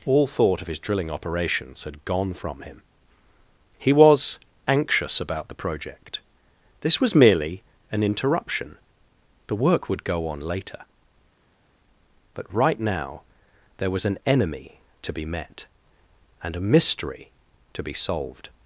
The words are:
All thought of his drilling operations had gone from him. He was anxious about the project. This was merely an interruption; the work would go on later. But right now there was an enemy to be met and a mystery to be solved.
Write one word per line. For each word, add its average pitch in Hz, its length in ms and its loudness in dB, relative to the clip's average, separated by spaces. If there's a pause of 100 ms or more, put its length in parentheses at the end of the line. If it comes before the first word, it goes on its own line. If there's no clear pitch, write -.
All 139 220 4
thought 101 340 2
of 82 60 -8
his 78 140 -8
drilling 95 300 -2
operations 82 720 -4
had 73 200 -12
gone 92 300 -2
from 71 280 -10
him. - 200 -16 (960)
He 160 140 2
was 151 460 6 (300)
anxious 135 520 0
about 80 280 -6
the - 80 -14
project. - 640 -8 (640)
This - 200 2
was 233 140 2
merely 92 480 6 (280)
an 107 120 0
interruption; - 720 -2 (720)
the 107 80 -4
work 143 340 0
would - 140 -4
go 85 240 -2
on 76 120 -8
later. 85 400 -6 (1500)
But - 180 -12
right 135 260 2
now 85 440 -4 (560)
there 95 120 -2
was 92 140 -2
an 101 220 -2
enemy 85 560 -2 (200)
to - 100 -6
be 78 120 -6
met 80 420 -8 (760)
and 85 120 -8
a 90 60 -6
mystery 98 680 0 (420)
to - 100 -8
be 71 100 -8
solved. 69 580 -4 (140)